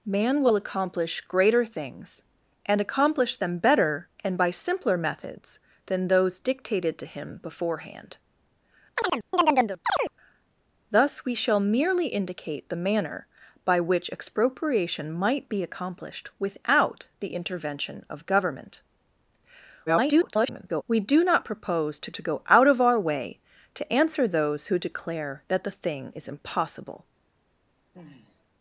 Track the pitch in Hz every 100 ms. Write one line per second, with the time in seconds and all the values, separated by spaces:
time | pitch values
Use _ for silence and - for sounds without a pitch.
0 | 214 196 226 285 262 208 202 190 185 175
1 | 165 - - 185 196 240 220 165 135 -
2 | 180 - _ _ _ _ - 208 208 -
3 | 294 311 247 - 175 175 233 285 160 147
4 | - - 190 180 180 180 - 370 254 180
5 | 160 - - - - - _ _ - 185
6 | 185 185 185 185 254 262 - 196 175 156
7 | 143 147 143 147 165 - 170 156 - -
8 | - - _ _ _ _ _ _ _ -
9 | 403 277 - - 330 269 220 185 - 698
10 | - _ _ _ _ _ _ _ _ 208
11 | 285 - 254 240 - 208 202 226 339 359
12 | 320 202 180 185 - 147 _ 170 180 214
13 | 160 - - _ - _ - 180 170 175
14 | - - - - 247 262 311 240 170 -
15 | 151 165 202 277 - 202 175 - 185 175
16 | - - - _ 196 - - 285 175 -
17 | - _ 202 175 175 180 151 147 - 147
18 | - 147 - 196 185 135 - - _ _
19 | _ _ _ _ _ - - - 160 165
20 | - 302 330 214 - - - 160 - 226
21 | 202 294 359 330 - 214 - 170 151 -
22 | - - 170 151 - 208 277 247 240 240
23 | 165 143 107 - _ _ _ - - 247
24 | 311 - 233 170 151 147 - 180 170 -
25 | - 165 147 139 _ 185 - - 175 143
26 | 127 143 - 147 - - 160 - - -
27 | _ _ _ _ _ _ _ _ _ 180
28 | 160 143 _ _ _ _